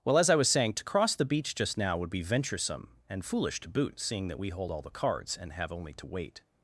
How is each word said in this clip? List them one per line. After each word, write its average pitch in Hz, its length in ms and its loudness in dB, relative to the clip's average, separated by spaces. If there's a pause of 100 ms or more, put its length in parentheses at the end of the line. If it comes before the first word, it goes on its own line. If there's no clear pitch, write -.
Well, 135 140 6
as 175 140 8
I 165 40 8
was 139 140 6
saying, 117 240 4
to - 100 -6
cross 214 320 2
the 135 140 2
beach 147 240 0
just - 240 -2
now 95 180 2
would 87 140 -2
be 90 140 -2
venturesome 95 680 -2 (180)
and 95 160 -6
foolish - 360 -2
to 80 100 -10
boot, 120 300 -2
seeing 98 300 -4
that 82 100 -6
we 98 100 -4
hold 90 240 -4
all 78 140 -4
the - 80 -12
cards - 480 -2
and 80 140 -10
have 85 200 -6
only 85 220 -8
to - 120 -14
wait." 80 380 -8 (200)